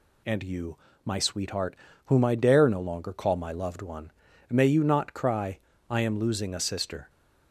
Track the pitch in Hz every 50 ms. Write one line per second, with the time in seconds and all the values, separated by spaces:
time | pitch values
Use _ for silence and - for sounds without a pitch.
0 | _ _ _ _ _ 120 110 101 92 92 92 87 85 82 78 _ _ _ _ _
1 | _ 104 95 95 - - - 104 98 - - 98 95 90 - _ - - - _
2 | _ - 139 127 123 120 120 117 117 123 135 151 151 127 104 90 90 90 85 85
3 | 82 - 92 - - 104 92 87 85 82 82 85 92 90 87 - 101 87 82 78
4 | 78 82 _ _ _ _ _ _ _ _ 117 127 135 135 143 156 151 147 147 147
5 | - - _ - - 127 113 107 101 95 92 _ _ _ _ _ _ _ 117 117
6 | 117 113 107 104 110 117 113 98 107 95 90 90 - - 101 90 - - - 73
7 | 69 _ _ _ _ _ _ _ _ _